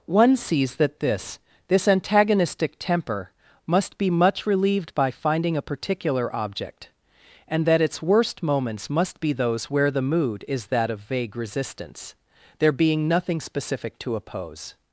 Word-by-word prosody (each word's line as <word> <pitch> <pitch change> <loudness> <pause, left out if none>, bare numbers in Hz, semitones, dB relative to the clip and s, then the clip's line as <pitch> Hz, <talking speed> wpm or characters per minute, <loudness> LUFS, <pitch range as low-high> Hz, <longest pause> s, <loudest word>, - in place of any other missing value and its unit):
One 225 +9 +7
sees 140 - -1
that 150 -1 +1
this - - -2 0.3
this 185 +2 +3
antagonistic 195 -5 +3
temper 115 - -3 0.3
must 185 +4 +1
be 195 -2 +2
much 180 +4 +3
relieved 195 -3 +1
by 135 -3 +2
finding 160 +4 0
a 145 - -4
particular 145 -4 -2
object, 105 -2 -7 0.6
and 160 +1 -1
that 160 0 +5
its 155 - -1
worst 205 +8 +2
moments 130 - -2
must 170 +5 -1
be 155 -2 0
those 120 -5 -2
where 145 0 +2
the 135 -1 -1
mood 130 - -1
is 130 -7 -4
that 115 -3 0
of 110 -3 -6
vague 120 0 -4
resistance, 120 +3 -7 0.4
there 155 0 +5
being 155 +1 +2
nothing 175 -1 0
specific - - -6
to - - -4
oppose. - - -9
155 Hz, 155 wpm, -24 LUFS, 130-180 Hz, 0.6 s, One